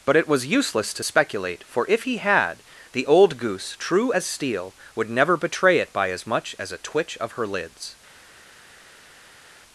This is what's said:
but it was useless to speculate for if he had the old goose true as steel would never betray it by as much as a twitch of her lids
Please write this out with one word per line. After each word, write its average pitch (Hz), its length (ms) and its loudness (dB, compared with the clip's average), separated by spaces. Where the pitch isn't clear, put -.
but 139 140 4
it 165 100 2
was 135 200 0
useless 151 480 0
to 117 80 -8
speculate 101 640 -2
for - 260 -2
if 226 140 2
he 247 140 -4
had 147 460 0
the 127 120 -2
old 160 320 6
goose 110 400 -6
true 220 340 0
as 180 160 -2
steel 95 500 -6
would 113 140 -2
never 143 280 4
betray 170 420 2
it 101 140 -2
by 98 180 -2
as 90 160 -8
much 120 320 -4
as 95 120 -10
a 87 80 -10
twitch - 380 -6
of 113 160 -8
her 117 140 -4
lids 90 500 -10